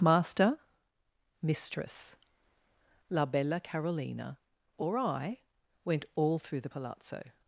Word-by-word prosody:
Master, 175 - +7 0.9
mistress, 155 -2 -1 1.0
la 150 -5 +4
bella 145 +5 +2
Carolina, 155 - -4 0.4
or 170 +9 +1
I, 245 -1 -1 0.4
went 160 -4 +1
all 155 +1 +4
through 145 -3 -5
the 145 - -8
palazzo. 130 -4 -7
160 Hz, 95 wpm, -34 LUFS, 145-175 Hz, 1.0 s, Master